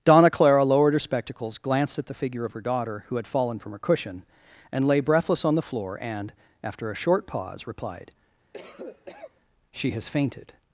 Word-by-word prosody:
'Donna 165 Hz, +1 st, +10 dB
Clara 140 Hz, -1 st, +6 dB
lowered 145 Hz, +2 st, +5 dB
her 150 Hz, -, +3 dB
spectacles, 115 Hz, -4 st, -5 dB
glanced 135 Hz, +2 st, -1 dB
at 150 Hz, -, -6 dB
the 135 Hz, -, -9 dB
figure 125 Hz, -4 st, -5 dB
of 115 Hz, -, -7 dB
her 115 Hz, -, -10 dB
daughter, 115 Hz, -4 st, -4 dB
who 125 Hz, -, -4 dB
had 115 Hz, -4 st, -6 dB
fallen 120 Hz, -5 st, -2 dB
from 105 Hz, -, -14 dB
her 100 Hz, -, -13 dB
cushion, 105 Hz, -, -2 dB, 0.5 s
and 135 Hz, +1 st, 0 dB
lay 145 Hz, 0 st, +5 dB
breathless 160 Hz, +5 st, +2 dB
on 155 Hz, -1 st, +3 dB
the 165 Hz, -, +2 dB
floor, 100 Hz, -9 st, -7 dB
and, 105 Hz, -3 st, -7 dB, 0.3 s
after -, -, -7 dB
a -, -, -7 dB
short -, -, +1 dB
pause, -, -, -9 dB
replied, -, -, -11 dB, 1.6 s
'She -, -, -3 dB
has 115 Hz, -, -5 dB
fainted. 140 Hz, -4 st, -4 dB
130 Hz, 185 wpm, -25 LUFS, 115-145 Hz, 1.6 s, Donna